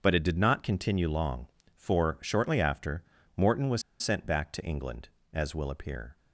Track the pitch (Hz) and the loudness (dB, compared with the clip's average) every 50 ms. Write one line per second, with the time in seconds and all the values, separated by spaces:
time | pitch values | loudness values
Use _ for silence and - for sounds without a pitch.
0 | - 98 85 90 78 90 80 87 104 113 135 - - - 101 90 - 113 101 92 | 4 4 4 4 2 2 2 4 4 4 2 2 0 -2 -2 -2 0 0 0 2
1 | 87 80 76 78 80 73 62 60 64 - _ _ _ _ _ _ - - 98 85 | 0 0 0 0 0 0 -2 -6 -10 -14 _ _ _ _ _ _ -2 2 2 4
2 | 85 80 76 - - - - 104 123 - 160 123 82 73 71 - - 76 73 90 | 4 2 0 -4 -6 -2 0 0 2 2 2 2 2 0 0 -2 -6 -6 -6 -6
3 | - _ _ _ _ _ _ - 92 101 - - 139 135 123 113 - _ _ _ | -10 _ _ _ _ _ _ 2 4 4 4 2 0 -2 -2 -2 -4 _ _ _
4 | - - 107 - - - 80 76 73 - - - - 85 76 71 65 65 58 60 | -2 -2 -2 -2 0 -2 -2 -2 -2 -4 -10 -10 -6 -4 -6 -4 -4 -6 -8 -10
5 | - - _ _ _ _ - 80 76 73 - 78 73 67 69 - - - 69 60 | -14 -18 _ _ _ _ -4 -4 -4 -2 -2 -4 -4 -4 -6 -8 -8 -8 -8 -8
6 | 57 60 - _ _ _ | -10 -14 -18 _ _ _